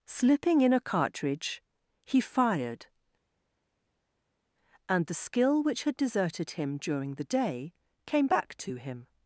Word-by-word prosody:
Slipping 290 +4 +4
in 255 0 +6
a 255 - +4
cartridge, 155 - -2 0.4
he 265 - +3
fired; 195 - 0 2.0
and 180 -3 +2
the 175 - -7
skill 260 - +2
which 300 - -1
had 295 -3 -1
deserted 195 - -2
him 145 -2 -4
during 140 -2 -4
the 150 +1 -8
day 175 - -2 0.3
came 295 -2 +3
back - - 0
to 125 - -8
him. 125 -1 -11
190 Hz, 130 wpm, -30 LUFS, -, 2.0 s, in